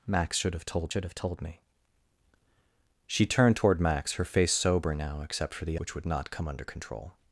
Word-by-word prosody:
"Max 85 Hz, -4 st, +1 dB
should 95 Hz, -, 0 dB
have 85 Hz, 0 st, -9 dB
told 85 Hz, -3 st, -4 dB
should 100 Hz, +3 st, -3 dB
have 90 Hz, 0 st, -10 dB
told 90 Hz, -2 st, -6 dB
me." 80 Hz, +3 st, -11 dB, 1.5 s
She 110 Hz, -, +3 dB
turned 120 Hz, +1 st, +6 dB
toward 95 Hz, -6 st, +4 dB
Max, 80 Hz, -4 st, +1 dB
her 90 Hz, -, -2 dB
face 90 Hz, 0 st, +3 dB
sober 90 Hz, -4 st, +2 dB
now 75 Hz, 0 st, -6 dB
except 75 Hz, -, -4 dB
for 95 Hz, -, -8 dB
the 80 Hz, 0 st, -3 dB
which -, -, -7 dB
would -, -, -9 dB
not -, -, -4 dB
come 85 Hz, -, -6 dB
under 70 Hz, -2 st, -8 dB
control. -, -, -12 dB
85 Hz, 205 wpm, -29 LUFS, 80-95 Hz, 1.5 s, turned